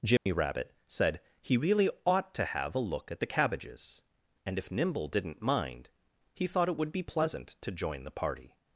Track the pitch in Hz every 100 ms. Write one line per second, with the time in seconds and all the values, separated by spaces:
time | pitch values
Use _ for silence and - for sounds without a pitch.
0 | 104 120 98 82 73 64 - _ _ -
1 | 87 82 _ _ - 123 160 208 190 -
2 | - 185 - - 90 - 69 127 107 76
3 | - 87 - - 135 82 - 60 - -
4 | _ _ _ _ - 92 - 92 180 127
5 | 76 101 90 76 113 139 69 60 60 _
6 | _ _ _ - 180 185 175 156 156 185
7 | 175 160 131 71 65 - - 87 82 71
8 | 69 - 78 64 64 _ _